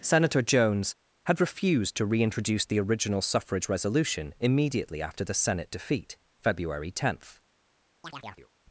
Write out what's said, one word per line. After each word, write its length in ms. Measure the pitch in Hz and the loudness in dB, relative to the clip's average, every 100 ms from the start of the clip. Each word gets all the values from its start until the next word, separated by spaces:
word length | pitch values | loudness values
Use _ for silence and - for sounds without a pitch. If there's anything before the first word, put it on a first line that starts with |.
Senator 380 | - 165 160 139 | 4 4 4 2
Jones 540 | 117 131 110 101 98 - _ _ | 4 4 4 2 -2 -6 _ _
had 160 | - 175 | -2 0
refused 560 | 170 - 190 143 98 - | 0 0 2 2 2 -2
to 100 | 104 | 0
reintroduce 580 | 113 110 107 107 110 | 2 2 0 0 0
the 160 | - 107 | 0 0
original 440 | 98 110 104 98 | 0 0 0 -2
suffrage 440 | - 113 - 95 - | 0 -2 -2 -4 -2
resolution 680 | 95 101 131 160 - 73 - | -2 0 0 0 -4 -8 -2
immediately 640 | 120 135 147 120 71 76 | 0 2 2 -2 -4 -6
after 240 | 78 - | -8 -6
the 80 | 98 | -4
Senate 380 | 98 - 92 - | -2 -2 -2 -6
defeat, 460 | - - 131 - - _ _ | -12 -4 -6 -6 -20 _ _
February 520 | 117 87 82 73 82 | -2 -2 -6 -6 -8
tenth. 480 | - 135 - - - _ _ _ _ _ _ 165 143 113 85 62 _ _ | -4 -4 -4 -14 -20 _ _ _ _ _ _ -16 -14 -16 -18 -20 _ _